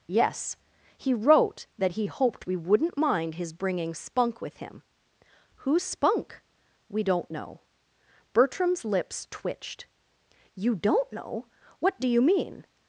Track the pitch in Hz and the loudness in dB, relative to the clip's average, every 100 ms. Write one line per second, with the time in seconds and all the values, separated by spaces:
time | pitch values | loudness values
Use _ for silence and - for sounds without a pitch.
0 | - 196 - - - - _ _ _ _ | 0 0 0 -2 -12 -14 _ _ _ _
1 | 269 240 226 302 170 - - - 185 196 | -2 0 6 6 4 -2 -20 -2 -2 0
2 | 202 - 254 - - 180 165 214 330 277 | -4 0 0 0 -6 -4 2 2 2 0
3 | 294 185 165 160 170 160 190 180 165 165 | 0 2 -2 -4 -8 -4 -4 -2 -4 -6
4 | - - 233 226 147 - 110 - _ _ | -4 0 0 -2 -12 -10 -14 -14 _ _
5 | _ _ _ _ _ _ 269 330 - - | _ _ _ _ _ _ 0 0 -2 0
6 | 302 466 - - _ _ _ _ _ 214 | 2 2 -4 -16 _ _ _ _ _ -2
7 | 196 180 - 160 90 - _ _ _ _ | 0 0 -2 -8 -8 -14 _ _ _ _
8 | _ _ _ 226 262 - 359 359 220 196 | _ _ _ 4 4 2 0 0 0 -2
9 | - - - - 180 - - - - _ | -2 -12 -12 -8 -6 -6 -12 -14 -18 _
10 | _ _ _ _ _ - 214 196 202 427 | _ _ _ _ _ -4 -2 0 2 2
11 | 539 208 - 214 - _ - _ 359 - | 0 -8 -8 -8 -10 _ -20 _ -2 0
12 | 247 233 262 381 127 - - _ | 2 4 4 2 0 -8 -18 _